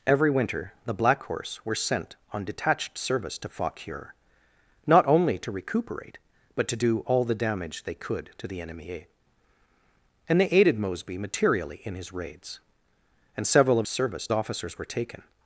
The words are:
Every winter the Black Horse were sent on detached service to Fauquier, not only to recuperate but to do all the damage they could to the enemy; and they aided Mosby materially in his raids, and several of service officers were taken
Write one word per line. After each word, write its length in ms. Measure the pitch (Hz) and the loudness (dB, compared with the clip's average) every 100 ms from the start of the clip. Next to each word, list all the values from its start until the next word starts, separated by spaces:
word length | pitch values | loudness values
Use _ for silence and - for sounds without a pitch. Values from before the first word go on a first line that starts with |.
| - | 2
Every 240 | 139 156 | 4 4
winter 420 | 135 113 78 95 _ | 4 0 -2 -8 _
the 80 | - | -8
Black 300 | 101 113 139 | 2 4 4
Horse 400 | - 80 - - | -2 -6 -6 -10
were 100 | 110 | -4
sent 400 | 110 - 113 - - _ | -4 -2 -2 -4 -16 _
on 120 | 104 | -6
detached 540 | 98 - 160 147 - - | -6 -2 0 0 -2 -8
service 400 | - 127 92 - | -2 -2 -2 -8
to 100 | 107 | -10
Fauquier, 680 | - 82 - - 71 - - _ _ _ _ _ _ - | -4 -4 -4 -12 -10 -12 -20 _ _ _ _ _ _ 4
not 180 | 170 | 4
only 320 | 139 160 170 92 | 6 4 4 0
to 120 | - | -4
recuperate 680 | 98 - 226 233 - - - _ _ _ | -6 -2 -4 -2 -10 -10 -20 _ _ _
but 120 | - - | -4 -2
to 60 | |
do 240 | 117 120 113 | 2 2 2
all 220 | - 127 | 2 2
the 120 | 120 | 2
damage 480 | 110 113 101 82 - | 0 0 -2 -4 -8
they 100 | - | -10
could 380 | 85 - 98 78 - | -10 -6 -6 -6 -12
to 100 | 92 | -10
the 140 | 92 | -8
enemy; 460 | 82 82 85 85 82 _ _ _ _ _ _ _ _ _ _ _ - | -8 -10 -10 -10 -12 _ _ _ _ _ _ _ _ _ _ _ 0
and 120 | 170 | 2
they 80 | 190 | 6
aided 320 | 180 185 113 | 6 6 4
Mosby 380 | 98 87 - 90 | -2 -4 -6 -8
materially 640 | 104 - 208 107 76 80 | -6 0 2 2 -2 -8
in 120 | 110 | -8
his 180 | 90 90 | -8 -8
raids, 480 | 90 82 80 - - _ _ _ _ _ _ _ | -8 -10 -12 -16 -18 _ _ _ _ _ _ _
and 120 | - 107 | -6 4
several 320 | 143 131 117 | 6 6 4
of 60 | 107 | 2
service 400 | - 127 87 - | -2 -2 -4 -2
officers 460 | 110 107 107 87 - | -2 -2 -6 -6 -8
were 80 | - | -6
taken 360 | - 120 - _ _ | -6 -6 -10 _ _